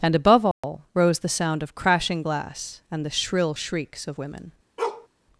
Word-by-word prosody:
And 165 0 +4
above 215 +8 +7
all 180 -4 -3
rose 175 -3 +4
the 180 - -4
sound 160 -2 0
of 150 - -9
crashing 175 -2 +2
glass 155 -2 -6
and 155 -2 -5
the 150 - -6
shrill 170 -1 0
shrieks 155 -1 -6
of 145 -2 -9
women. 145 +3 -12
165 Hz, 165 wpm, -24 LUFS, 150-180 Hz, -, above